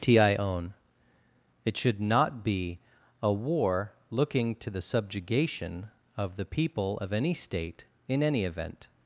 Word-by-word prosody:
tion. 100 -7 +5 0.9
It - - 0
should 115 -5 +2
not 115 +3 +3
be 90 -5 -1 0.4
a 105 - +4
war 105 - +1 0.2
looking 125 -2 +1
to 120 +2 -9
the 95 -4 -5
subjugation 100 - -1 0.3
of 100 -3 -4
the 100 - -3
people 105 - -1
of 100 0 -5
any 135 +12 +2
State 85 - -5 0.2
in 135 +3 +2
any 145 -8 +3
event. 90 -3 -6
105 Hz, 135 wpm, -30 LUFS, 95-125 Hz, 0.9 s, tion